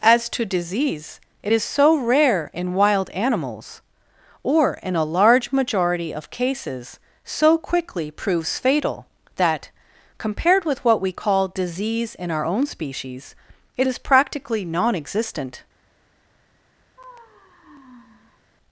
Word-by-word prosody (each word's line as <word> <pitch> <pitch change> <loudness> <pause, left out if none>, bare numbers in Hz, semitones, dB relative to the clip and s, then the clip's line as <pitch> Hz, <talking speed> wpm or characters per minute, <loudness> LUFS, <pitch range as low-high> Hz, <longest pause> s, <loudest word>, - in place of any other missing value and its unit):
As 235 +1 +6
to 235 - -2
disease, 180 - -3 0.2
it 210 - +1
is 225 -1 +3
so 300 +3 +4
rare 245 - +2
in 180 +1 -4
wild 200 -1 +3
animals, 230 +8 -4 0.6
or 305 -2 +3
in 185 -1 -6
a 160 - +2
large 210 +12 +4
majority 175 - 0
of 150 0 -10
cases 245 - -5 0.2
so 315 +1 +4
quickly 325 - -3
proves 165 +1 -2
fatal, 275 +4 0 0.3
that, - - 0 0.5
compared 335 - +2
with 275 -5 -3
what 225 -2 +4
we 190 -1 -1
call 195 0 0
disease 205 +6 -4
in 175 -2 -7
our 155 -1 -2
own 215 - 0
species, 135 - -9 0.4
it 260 0 +3
is 255 - -2
practically 265 -5 +2
non 180 +6 0
existent. 150 - -5
210 Hz, 120 wpm, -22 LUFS, 175-260 Hz, 0.6 s, As